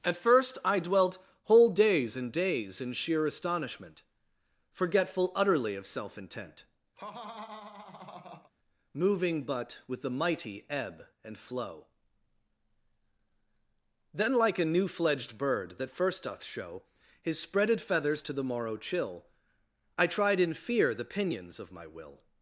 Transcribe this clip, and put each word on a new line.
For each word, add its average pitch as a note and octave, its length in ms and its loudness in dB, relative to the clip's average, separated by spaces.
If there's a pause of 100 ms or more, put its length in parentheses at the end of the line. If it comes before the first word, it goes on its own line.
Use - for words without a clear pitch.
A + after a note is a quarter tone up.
At F3 140 0
first B3+ 480 4
I G3 140 2
dwelt F3+ 380 2 (280)
Whole A#3 240 10
days F3 460 4
and B2+ 160 -4
days C3 480 -2
in B2 140 -6
sheer D#3 340 2
astonishment; C#3 760 -4 (680)
Forgetful F3+ 640 0
utterly D#3+ 400 2
of G2 100 -10
self G#2+ 320 -6
intent, F#2+ 460 -12 (2250)
Moving E3+ 500 0
but B2 420 -6
with B2+ 160 -6
the C3+ 80 -4
mighty B2+ 600 -2
ebb A#2+ 380 -6 (180)
and A2 120 -12
flow. G2+ 500 -8 (2250)
Then G#3+ 220 2
like A3+ 220 4
a F3 80 2
new F3 220 2
fledged C#3+ 500 0
bird G2+ 400 -2
that C3 140 -6
first F#3 320 0
doth G2+ 180 -10
show F#2 420 -10 (380)
His D#3+ 160 -2
spreaded G#3 440 0
feathers D3+ 400 -2
to - 120 -8
the C3+ 120 -2
morrow A#2+ 320 -4
chill, G#2+ 480 -6 (720)
I F3 100 4
tried G3+ 320 2
in E3+ 140 2
fear F3 400 2
the A#2 120 -6
pinions A2+ 540 -4
of F#2 140 -12
my F2 120 -14
will. D#2+ 360 -16 (200)